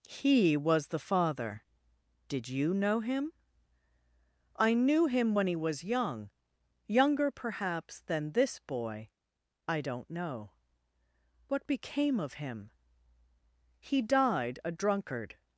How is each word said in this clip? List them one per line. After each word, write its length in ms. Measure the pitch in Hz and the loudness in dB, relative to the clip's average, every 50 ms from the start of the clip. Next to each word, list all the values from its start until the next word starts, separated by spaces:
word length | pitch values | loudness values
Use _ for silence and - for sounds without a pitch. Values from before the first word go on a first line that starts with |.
| - | -20
"He 500 | - - - - 277 277 247 196 165 147 | -18 -16 -2 2 4 6 6 6 6 4
was 300 | 147 143 160 160 160 143 | 2 2 2 2 2 2
the 120 | - - 151 | -2 -6 -6
father. 640 | - - 202 185 175 160 139 - 120 110 104 110 _ _ _ _ _ _ _ _ _ _ _ _ _ | -2 0 2 2 2 2 0 -2 -6 -6 -6 -10 _ _ _ _ _ _ _ _ _ _ _ _ _
Did 200 | _ 143 131 113 | _ -6 -6 -4
you 260 | 127 131 135 143 160 185 | -4 -2 0 0 0 0
know 280 | 196 202 208 214 226 | 0 0 0 0 0
him?"" 320 | 214 233 262 269 285 320 _ _ _ _ _ _ _ _ _ _ _ _ _ _ _ _ _ _ _ _ _ _ _ _ _ | 0 -2 -2 -2 -2 -4 _ _ _ _ _ _ _ _ _ _ _ _ _ _ _ _ _ _ _ _ _ _ _ _ _
I 180 | - 220 226 233 | 0 2 2 4
knew 340 | 240 247 269 302 320 339 | 4 4 4 4 4 4
him 280 | 285 247 254 240 226 | 2 2 2 2 2
when 140 | 208 208 196 | 2 2 2
he 100 | 185 175 | 0 0
was 260 | 160 156 160 151 143 | 0 -2 -2 -2 -4
young, 480 | 165 190 240 254 240 180 127 110 104 107 _ _ _ _ _ _ _ _ _ _ _ | -6 -4 -2 -2 -2 -2 -4 -6 -10 -12 _ _ _ _ _ _ _ _ _ _ _
younger 440 | - 202 247 269 294 294 277 294 285 | 2 4 6 6 6 4 2 0 -2
perhaps 680 | - - - 233 190 - 208 185 170 165 - - - - | -2 -4 -8 -8 -6 -4 -4 -4 -4 -4 -6 -10 -20 -20
than 320 | _ - 170 156 151 151 | _ -4 -2 -2 -2 -2
this 260 | 151 233 277 262 - - | 2 2 2 2 0 -14
boy; 500 | _ - 143 123 117 113 107 107 110 - _ _ _ _ _ _ _ _ _ _ _ | _ -6 -4 -4 -4 -4 -6 -8 -12 -16 _ _ _ _ _ _ _ _ _ _ _
I 140 | - 165 156 | -4 -4 -2
don't 280 | 135 139 123 123 - _ | -2 -4 -6 -6 -8 _
know. 400 | 165 170 180 160 135 113 107 107 _ _ _ _ _ _ _ _ _ _ _ _ _ _ _ _ _ _ _ | -8 -6 -6 -6 -6 -8 -10 -14 _ _ _ _ _ _ _ _ _ _ _ _ _ _ _ _ _ _ _
What 200 | _ 277 277 - | _ -6 -6 -2
became 540 | - 285 - - - - 277 294 294 269 208 | -2 -4 -4 -4 -6 -2 0 0 2 2 0
of 140 | 160 135 - | -2 -4 -6
him?" 360 | - 147 135 117 110 101 110 _ _ _ _ _ _ _ _ _ _ _ _ _ _ _ _ _ _ _ _ _ _ | -8 -8 -6 -6 -8 -12 -16 _ _ _ _ _ _ _ _ _ _ _ _ _ _ _ _ _ _ _ _ _ _
"He 200 | - - 277 269 | -6 -2 0 0
died 580 | 226 214 269 269 269 247 190 143 120 120 127 - | 2 4 4 4 4 4 2 2 0 -2 -4 -4
a 80 | - 170 | -6 -8
drunkard." 680 | 170 - 196 208 202 202 - - 135 120 110 95 - _ _ _ _ | -4 0 0 0 0 0 -2 -4 -6 -6 -6 -8 -14 _ _ _ _